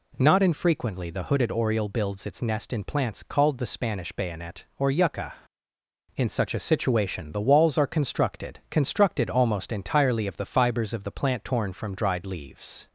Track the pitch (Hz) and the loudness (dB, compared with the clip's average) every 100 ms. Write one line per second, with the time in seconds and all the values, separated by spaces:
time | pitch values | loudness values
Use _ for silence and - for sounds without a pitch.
0 | _ 107 135 190 190 156 175 156 110 92 | _ 2 4 6 4 4 2 2 -2 -4
1 | 87 90 87 - 117 101 110 110 107 113 | -6 -6 -2 0 2 2 2 0 0 -2
2 | 101 98 104 - 117 107 - 113 - 147 | -2 -4 -8 -4 -2 -2 -2 -4 -2 -2
3 | 123 - - - 147 127 127 - 117 101 | -2 -4 -2 2 2 2 -4 -2 -4 -4
4 | 85 - 92 82 85 - - _ 139 143 | -6 -4 -4 -6 -10 -12 -20 _ 0 2
5 | 175 - - - _ _ _ _ _ _ | 0 0 -8 -12 _ _ _ _ _ _
6 | _ - 120 - 110 104 - 151 - 117 | _ -2 0 0 0 0 0 2 2 2
7 | 98 - 80 98 110 147 165 151 143 156 | 0 -4 -6 -2 4 6 6 2 0 0
8 | 143 - 127 - - - _ 156 139 - | -2 0 -2 -2 -12 -12 _ 0 0 4
9 | 202 - 113 117 120 101 - 107 - 151 | 2 4 0 2 2 0 -2 -6 0 2
10 | 139 117 101 - 98 139 123 117 107 113 | 2 2 -2 -4 -2 2 2 0 -2 -2
11 | 98 - 139 123 - 123 101 90 104 95 | -6 -2 -2 -2 -2 -2 -2 -4 -6 -2
12 | 104 90 95 90 69 - - - - | 0 0 -4 -6 -8 -8 -6 -6 -8